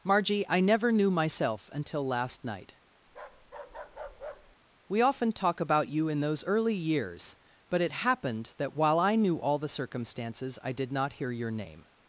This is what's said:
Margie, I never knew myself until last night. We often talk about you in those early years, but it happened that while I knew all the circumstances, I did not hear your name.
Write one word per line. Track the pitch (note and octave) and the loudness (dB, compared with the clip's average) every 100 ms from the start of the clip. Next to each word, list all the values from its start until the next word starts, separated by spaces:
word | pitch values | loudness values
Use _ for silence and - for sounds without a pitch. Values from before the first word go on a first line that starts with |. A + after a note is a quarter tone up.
Margie, | F#3 G3+ G3 G#3 F#3+ | 4 2 4 0 2
I | F#3 | 4
never | F#3+ A3 A#3+ | 6 6 6
knew | A3+ G3 | 6 4
myself | F3 D#3 - C3 G#2+ - | 4 0 2 0 -2 -6
until | C#3+ D3 D3+ C3+ | -8 -6 -4 -2
last | B2 B2 - | -2 -2 -6
night. | B2 G2 - - _ _ _ - - - - - - - - - - - - - - _ _ _ _ | -8 -8 -12 -20 _ _ _ -20 -20 -20 -20 -18 -16 -16 -16 -14 -14 -12 -14 -14 -20 _ _ _ _
We | G3+ | 2
often | B3+ C4+ A#3 | 2 2 -2
talk | - F3+ E3+ | 2 0 0
about | D#3 D3+ C#3 | 2 2 2
you | D3+ D#3 | 0 0
in | D3 | 0
those | D3 D3+ | 0 -2
early | - G#3+ A3+ G3+ | 0 0 2 0
years, | D#3+ D#3 G2 E2+ - - _ _ _ | 0 0 -2 -8 -14 -16 _ _ _
but | F3 | 0
it | E3+ | 0
happened | C#3 G#3+ B3+ C3+ A2 A2+ - | 0 -2 0 -2 -6 -8 -6
that | C#3 | -6
while | C#3 D#3 D#3+ | 2 4 4
I | F#3+ A3+ | 4 4
knew | G3+ E3 | 4 2
all | C#3 D3 | 0 -2
the | D3 | -2
circumstances, | - B2+ B2+ A#2 - A#2 - C3 B2+ | -6 -6 -6 -6 -6 -8 -6 -8 -6
I | B2+ | -6
did | B2+ B2+ | -4 -4
not | C3+ C#3 | -2 -4
hear | - C3 | -4 -6
your | A#2+ A#2 | -4 -4
name. | A2 F#2 D#2+ D#2 _ | -4 -6 -14 -20 _